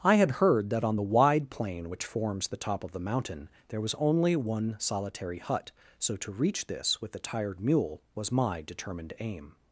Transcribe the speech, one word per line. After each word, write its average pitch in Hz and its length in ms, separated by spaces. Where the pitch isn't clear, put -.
I 196 120
had 196 160
heard 120 400
that 113 120
on 107 140
the 101 60
wide 135 480
plain 87 400
which - 160
forms 104 420
the 101 100
top 98 280
of - 80
the 90 80
mountain 92 480
there 110 100
was 110 160
only 165 400
one 110 420
solitary 98 640
hut, - 320
so - 200
to - 120
reach 104 380
this - 340
with 107 140
a 95 40
tired 104 400
mule 104 400
was 107 160
my 110 320
determined 85 560
aim. 85 380